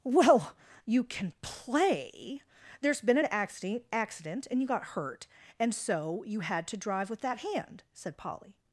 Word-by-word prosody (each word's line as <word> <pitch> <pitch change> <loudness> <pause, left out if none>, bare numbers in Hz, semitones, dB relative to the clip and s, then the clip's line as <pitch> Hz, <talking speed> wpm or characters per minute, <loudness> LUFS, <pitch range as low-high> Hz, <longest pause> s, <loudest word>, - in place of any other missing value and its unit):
"Well, 285 +8 +7 0.3
you 245 +2 +4
can 195 -7 -6
play 370 - -1 0.4
there's 290 -1 +2
been 245 +6 +5
an 310 - +5
accident 205 0 -2
accident, 220 - -3
and 250 +1 +1
you 265 - +1
got 255 - -2
hurt, - - -6 0.3
and 230 -1 +2
so 170 -6 -2
you 215 0 -4
had 165 -3 -2
to 225 - -5
drive 195 +1 -2
with 225 - -6
that 250 -2 -2
hand," 410 +2 -5
said - - -10
Polly. - - -10
230 Hz, 165 wpm, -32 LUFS, 205-270 Hz, 0.4 s, Well